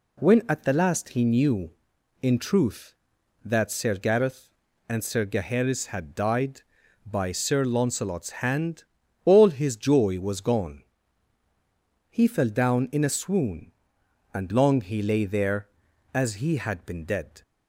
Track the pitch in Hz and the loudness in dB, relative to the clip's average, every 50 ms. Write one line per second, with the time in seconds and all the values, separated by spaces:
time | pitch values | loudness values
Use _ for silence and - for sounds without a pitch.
0 | _ _ _ - 135 170 226 226 - - 151 - - 139 135 156 180 185 165 - | _ _ _ 0 4 6 6 6 4 0 -4 -2 0 0 2 2 2 2 0 -2
1 | - - - 127 120 117 117 120 143 147 117 98 87 80 _ _ _ _ _ _ | -6 -4 -2 0 2 2 2 2 2 2 0 -2 -6 -10 _ _ _ _ _ _
2 | _ _ _ _ - 131 123 117 - - - 202 147 107 - - - - _ _ | _ _ _ _ 0 0 0 0 0 0 2 2 2 2 -2 -6 -20 -20 _ _
3 | _ _ _ _ _ _ _ _ _ 101 117 113 107 - - - - 117 101 95 | _ _ _ _ _ _ _ _ _ -2 0 0 0 -2 -4 -4 -2 -2 -2 0
4 | 104 110 110 120 131 131 - - - _ _ _ _ _ _ _ _ - 117 113 | 0 0 2 2 0 -2 -4 -8 -20 _ _ _ _ _ _ _ _ -6 -6 -4
5 | - - - 120 107 98 110 104 90 - 123 123 127 131 131 - - - - 98 | -4 -2 -2 -2 -2 0 -4 -4 -4 -2 -2 -2 0 -2 -2 -4 -6 -8 -8 -10
6 | 82 73 - - 101 110 117 123 135 135 135 - _ _ _ _ _ _ _ _ | -10 -8 -6 -4 -2 0 0 0 -2 -4 -8 -16 _ _ _ _ _ _ _ _
7 | _ 101 98 101 95 92 92 - - - 147 139 135 127 117 120 127 123 - - | _ -6 -4 -4 -4 -4 -4 -6 -4 -2 0 0 0 0 0 0 0 0 -2 -4
8 | 117 95 87 87 - - - - - 123 131 147 165 170 160 - - _ _ _ | -6 -6 -6 -8 -10 -12 -10 -6 -4 -2 -2 -2 -2 -4 -6 -10 -18 _ _ _
9 | _ _ _ _ _ 175 185 214 214 202 147 123 151 139 120 107 - 135 147 139 | _ _ _ _ _ 6 8 8 8 6 4 0 -2 -2 -2 -2 0 4 4 4
10 | 110 98 92 90 90 101 98 92 - 123 120 113 92 76 71 69 _ _ _ _ | 4 2 0 -2 -4 -4 -6 -2 0 0 0 0 -2 -6 -10 -16 _ _ _ _
11 | _ _ _ _ _ _ _ _ _ _ _ _ _ _ _ _ _ _ _ _ | _ _ _ _ _ _ _ _ _ _ _ _ _ _ _ _ _ _ _ _
12 | _ _ _ - 233 226 - - 135 113 104 127 123 123 123 123 131 127 - 147 | _ _ _ 2 2 2 2 0 0 0 0 0 2 2 2 2 0 0 0 0
13 | 151 139 - - - - 196 196 143 104 85 - - - _ _ _ _ _ _ | 0 0 -2 -4 -4 -2 -2 0 0 -2 -4 -8 -14 -18 _ _ _ _ _ _
14 | _ _ _ _ _ _ - 98 95 87 101 123 139 143 139 131 107 90 113 107 | _ _ _ _ _ _ -8 -8 -6 0 2 4 4 4 4 2 0 -2 -4 -2
15 | 101 104 107 110 107 92 101 104 101 98 101 104 104 _ _ _ _ _ _ _ | 0 0 0 0 0 0 0 0 0 0 0 -2 -6 _ _ _ _ _ _ _
16 | _ _ - 131 131 117 104 98 131 165 165 113 - 110 101 85 - - 87 82 | _ _ -2 -2 -2 -2 -4 -4 -4 -2 -2 -2 -2 -6 -6 -6 -8 -10 -10 -10
17 | 80 - 104 92 78 - _ - _ _ _ _ _ | -6 -4 -4 -4 -4 -10 _ -20 _ _ _ _ _